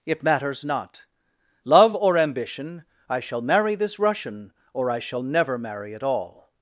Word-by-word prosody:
It 160 -1 -4
matters 140 -2 0
not. 150 - -6 0.6
Love 220 0 +8
or 185 -4 +3
ambition, 150 +2 -3 0.3
I 125 0 -1
shall 120 -1 -6
marry 210 - +2
this 210 0 -2
Russian 200 - -2 0.2
or 125 -2 -2
I 120 - -3
shall 125 +2 -5
never 135 -2 0
marry 105 -2 -10
at 110 - -14
all." 135 -1 -5
140 Hz, 165 wpm, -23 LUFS, 120-180 Hz, 0.6 s, Love